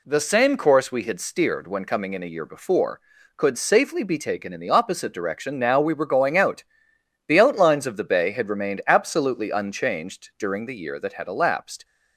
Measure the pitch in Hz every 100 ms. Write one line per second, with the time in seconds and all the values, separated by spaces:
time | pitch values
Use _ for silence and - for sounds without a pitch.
0 | - 147 - 208 277 277 151 131 - 123
1 | 104 92 - - 143 71 80 98 95 113
2 | 95 95 87 80 76 78 - 175 71 -
3 | _ _ _ - 143 123 - 208 269 349
4 | 208 156 113 90 92 87 87 175 - 180
5 | 110 90 85 78 135 139 120 135 151 147
6 | 151 135 135 170 190 - _ _ _ _
7 | _ _ - 160 262 233 170 147 135 101
8 | 90 92 87 113 101 101 101 98 - 185
9 | - 170 135 120 104 95 101 - 131 87
10 | 85 - - _ 101 98 117 120 76 71
11 | 98 - 85 107 165 85 - - - _
12 | _